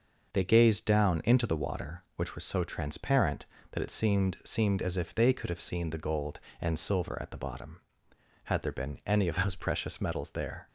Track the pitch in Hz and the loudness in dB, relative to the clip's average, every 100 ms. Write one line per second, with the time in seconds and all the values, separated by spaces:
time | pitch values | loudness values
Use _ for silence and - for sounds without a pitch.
0 | _ _ _ 98 92 113 117 101 - 107 | _ _ _ -2 4 6 6 4 2 4
1 | 101 85 - 123 - 78 - - 73 87 | 4 2 4 2 2 -2 -2 -4 -6 -10
2 | _ - 87 - - 92 85 - 73 - | _ -6 -4 -2 0 0 -2 -4 -4 -4
3 | - 139 82 - - - - - - - | 0 2 2 -2 -10 -20 -10 -6 -2 0
4 | 110 98 95 - - - 107 98 92 90 | 2 2 2 -2 -2 2 2 2 0 -2
5 | 87 - 123 131 - 104 - 87 82 80 | -2 2 2 2 -4 -4 -2 -2 -2 -4
6 | 78 78 73 - - - 85 78 - 95 | -2 -2 -2 -8 -20 -6 -2 2 2 0
7 | 82 - - - 67 60 69 82 _ _ | -2 -8 -8 -6 -6 -8 -12 -16 _ _
8 | _ _ _ _ - 87 76 71 67 73 | _ _ _ _ -4 -2 -2 -4 -6 -6
9 | - 104 90 78 - - - 78 82 - | 0 2 2 0 -2 -2 -2 -2 -4 -4
10 | 90 78 71 82 69 78 - | -2 -2 -4 -4 -6 -8 -14